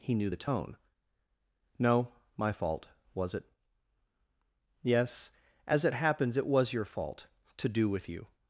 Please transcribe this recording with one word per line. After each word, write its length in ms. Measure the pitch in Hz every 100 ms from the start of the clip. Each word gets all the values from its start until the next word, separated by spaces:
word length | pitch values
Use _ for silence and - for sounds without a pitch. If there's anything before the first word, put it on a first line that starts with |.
He 140 | -
knew 160 | 113 101
the 180 | 87
tone. 320 | - 120 - - _ _ _ _ _ _ _ _ _ -
"No. 340 | 123 120 123 _ _ -
My 160 | 107
fault, 380 | 104 82 80 - _ _
was 200 | 95 90
it?" 160 | 87 - _ _ _ _ _ _ _ _ _ _ _ _ _
"Yes. 500 | 123 120 123 - - _ _ _ -
As 200 | 147 151
it 80 |
happens, 420 | 127 156 147 127 123
it 100 | 139
was 280 | 135 127
your 100 | 120
fault 440 | 107 - 73 - - _ _ -
to 140 | 135
do 180 | 110 107
with 180 | 98 -
you." 220 | 85 - _